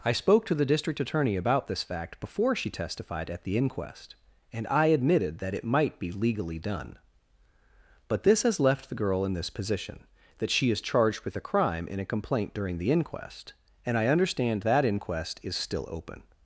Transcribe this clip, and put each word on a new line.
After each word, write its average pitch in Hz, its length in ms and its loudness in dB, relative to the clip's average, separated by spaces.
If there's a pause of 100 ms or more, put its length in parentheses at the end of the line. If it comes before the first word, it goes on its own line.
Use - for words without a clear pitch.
I 120 100 2
spoke 214 340 4
to - 80 2
the 143 100 2
District 147 340 0
Attorney 135 360 0
about 117 320 2
this - 160 -4
fact 87 360 -8
before 240 360 0
she - 160 -4
testified - 580 -6
at 85 140 -8
the 92 120 -2
inquest, - 600 -4 (360)
and 110 140 -6
I 156 220 4
admitted 131 520 2
that 95 140 -4
it - 100 -4
might 135 360 0
be 87 120 -4
legally 98 460 -2
done. 85 400 -6 (1080)
But 110 160 -2
this 214 180 6
has 226 180 0
left 135 300 2
the - 60 -8
girl 98 300 0
in 95 80 -2
this 87 180 -4
position, - 560 -6 (320)
that 110 100 -2
she - 220 2
is 104 100 0
charged 110 400 2
with - 140 -8
a - 120 -8
crime 92 400 0
in 98 120 -6
a 98 60 -4
complaint 107 500 -2
during 92 240 -4
the 92 120 0
inquest, - 600 -4 (320)
and 120 100 0
I 113 120 4
understand 127 560 2
that 127 220 4
inquest 95 580 -2
is 90 120 -6
still - 320 -4
open. - 360 -10 (220)